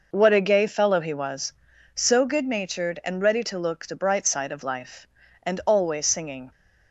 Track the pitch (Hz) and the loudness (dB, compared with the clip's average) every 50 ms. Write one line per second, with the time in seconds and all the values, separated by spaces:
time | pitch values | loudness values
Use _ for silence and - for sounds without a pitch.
0 | _ _ - 196 214 220 208 202 190 196 202 202 214 208 - - 208 208 196 175 | _ _ 2 6 6 6 6 6 4 4 4 4 2 0 2 2 2 4 4 2
1 | 160 165 147 143 139 135 139 135 - - _ _ _ _ _ _ _ _ _ - | 0 -2 -6 -4 -6 -6 -6 -6 -8 -10 _ _ _ _ _ _ _ _ _ -4
2 | - - 240 240 247 247 294 302 262 262 240 208 190 175 - 190 175 175 175 175 | 2 2 4 4 4 2 0 -2 -2 -2 -4 -4 -6 -6 -6 -4 -4 -4 -6 -6
3 | - 180 185 185 190 214 214 233 233 - 202 180 170 165 165 _ - - 165 - | -8 -6 -4 2 2 2 2 2 -4 -4 -6 -4 -2 -4 -4 _ -8 -12 -8 -2
4 | 185 196 196 202 - - - 143 135 139 147 143 135 131 131 127 127 - - - | 0 0 0 0 0 -2 -2 -2 -4 -6 -8 -8 -6 -6 -6 -6 -10 -16 -20 -20
5 | - _ _ _ _ _ _ _ _ 175 185 180 - - 214 202 180 165 151 151 | -20 _ _ _ _ _ _ _ _ -4 -4 -2 0 2 2 2 2 0 -2 -2
6 | 147 - - 175 160 147 135 131 127 131 _ _ _ _ _ _ _ _ | -2 -2 -2 -4 -6 -10 -10 -12 -14 -16 _ _ _ _ _ _ _ _